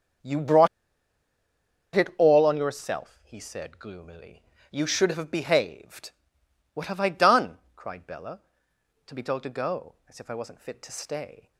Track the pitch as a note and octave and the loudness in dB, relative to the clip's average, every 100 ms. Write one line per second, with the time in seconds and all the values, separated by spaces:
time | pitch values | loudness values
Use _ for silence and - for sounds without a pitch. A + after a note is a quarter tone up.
0 | _ _ B2+ D3 C#3 D#3 E3 _ _ _ | _ _ -6 -6 4 6 6 _ _ _
1 | _ _ _ _ _ _ _ _ _ G3+ | _ _ _ _ _ _ _ _ _ 0
2 | F3 - D#3+ D3 D#3 D3 C#3+ - - F2 | 0 4 6 8 4 0 -4 -6 -8 -8
3 | - _ _ G#2+ - G2 D#2 _ G#2+ F2+ | -8 _ _ -20 -14 -14 -14 _ -16 -16
4 | E2 E2+ E2+ - _ _ _ C#3 D#3 - | -18 -20 -20 -20 _ _ _ -6 -4 0
5 | F#3+ D#3+ D3+ E3+ C3+ D#3+ F#2+ C#2+ - - | 0 0 -6 -6 2 2 2 -12 -20 -20
6 | - _ _ _ _ _ _ - D#3+ F#3+ | -20 _ _ _ _ _ _ -12 -10 -4
7 | G3 D3+ F3+ A#3+ A2 E2 _ _ G#2+ F2+ | -4 4 4 4 0 -14 _ _ -14 -14
8 | F2+ D#2+ F#2+ F#3+ _ _ _ _ _ _ | -16 -14 -14 -16 _ _ _ _ _ _
9 | - C3 B2 C3 C#3+ B2+ C#3 F3+ - _ | -16 -12 -6 -6 -6 -8 -6 -8 -12 _
10 | _ - A#2 A#2 A2+ - - B2 - - | _ -20 -12 -10 -12 -14 -16 -16 -16 -16
11 | - D3 C#3+ - _ | -10 -10 -12 -18 _